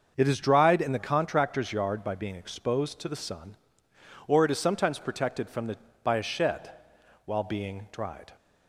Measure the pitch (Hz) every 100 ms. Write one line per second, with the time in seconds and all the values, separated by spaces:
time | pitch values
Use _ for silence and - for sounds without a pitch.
0 | _ - 135 135 135 139 160 175 139 131
1 | - 147 160 151 139 139 117 107 98 107
2 | 104 95 104 92 - - 120 127 147 -
3 | 156 147 - 87 87 104 _ _ _ _
4 | - - - 151 156 139 175 202 180 143
5 | - - 127 - 113 - 113 104 - _
6 | 120 113 104 - 165 - - - - _
7 | _ _ - 107 104 107 98 98 104 -
8 | 101 71 - - _ _